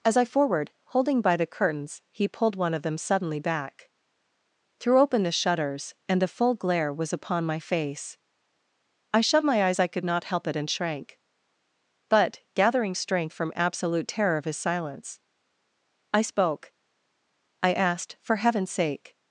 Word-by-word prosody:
As 225 +1 +4
I 245 - +6
forward, 240 - +1
holding 260 0 +2
by 180 -5 +4
the 170 - +1
curtains, 155 -4 -3
he 205 - -1
pulled 225 0 0
one 175 -3 -1
of 160 - -2
them 155 0 -3
suddenly 170 -3 -1
back, 150 -3 -5 0.9
threw 250 +2 +5
open 260 -5 +5
the 175 -3 0
shutters, 155 -5 -1 0.2
and 185 -1 +3
the 185 - +3
full 245 +7 +1
glare 175 -7 0
was 160 +3 -5
upon 170 0 -2
my 160 0 -2
face. 155 -4 -4 1.0
I 220 - +6
shut 305 +7 +4
my 235 -10 +3
eyes 185 0 +1
I 185 - +3
could 180 +1 -5
not 175 0 0
help 175 -3 -4
it 155 - -2
and 150 0 -3
shrank; 155 -4 -4 0.9
but, 215 -1 +4 0.2
gathering 210 -1 +3
strength 180 -4 -2
from 165 -1 -4
absolute 170 -1 -1
terror 200 -7 +1
of 150 - -6
his 155 -1 -4
silence, 170 -6 -4 0.9
I 210 +1 +4
spoke: 180 -8 -1 0.9
I 185 - +4
asked, 180 -1 0
'For 225 - 0
Heaven's 210 -4 +1
sake! 155 -7 -3
175 Hz, 165 wpm, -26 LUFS, 160-210 Hz, 1.0 s, I